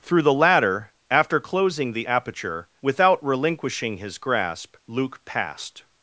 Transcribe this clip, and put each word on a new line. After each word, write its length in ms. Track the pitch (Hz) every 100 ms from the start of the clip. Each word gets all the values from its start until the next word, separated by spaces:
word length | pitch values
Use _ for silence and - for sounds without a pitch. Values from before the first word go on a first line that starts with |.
Through 220 | - 175
the 100 | 147
latter, 580 | 139 165 175 107 98 107 _ _
after 300 | 135 156 -
closing 540 | - 185 190 151 127
the 140 | 113
aperture, 640 | 117 123 123 - 98 82 - _
without 420 | 135 131 185 185
relinquishing 760 | 139 131 156 165 135 - 120 98
his 200 | 101 85
grasp, 600 | 135 117 90 80 - _ -
Luke 340 | 117 131 -
passed. 580 | - 123 85 71 - - _ _